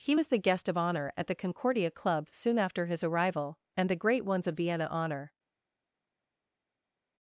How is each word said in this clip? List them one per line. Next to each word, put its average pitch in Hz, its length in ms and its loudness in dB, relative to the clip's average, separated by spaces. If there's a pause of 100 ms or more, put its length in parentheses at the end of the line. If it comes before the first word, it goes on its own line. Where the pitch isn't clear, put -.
He 285 120 2
was 311 160 2
the 233 100 2
guest 185 300 2
of 175 80 0
honor 170 400 0
at 180 100 -4
the 180 80 -2
Concordia 190 560 0
Club 160 400 -2
soon 233 260 0
after 185 300 0
his 170 160 -2
arrival, 170 560 0 (180)
and 185 140 2
the 180 60 2
great 220 280 0
ones 190 220 0
of 165 100 -2
Vienna 170 360 0
honor. 156 420 -4 (2000)